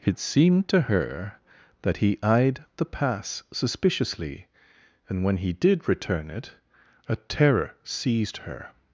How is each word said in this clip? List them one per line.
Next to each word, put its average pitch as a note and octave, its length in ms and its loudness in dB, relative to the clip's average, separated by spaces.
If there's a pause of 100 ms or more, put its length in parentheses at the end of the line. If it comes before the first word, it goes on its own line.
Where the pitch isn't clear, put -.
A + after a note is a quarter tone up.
It F#2+ 140 0
seemed F3+ 520 4
to F#3 120 4
her F2+ 580 -2 (440)
that F2+ 160 0
he G2+ 240 2
eyed B2 420 2 (140)
the D#3+ 80 -2
pass - 560 -6 (100)
suspiciously - 920 -2 (640)
and F#2 160 -2
when G2 140 2
he F2+ 140 -2
did F3 360 2
return E2+ 420 -2
it G2 220 -12 (560)
a A2+ 80 -2
terror A#2 680 0
seized - 540 -2
her. - 320 -12 (240)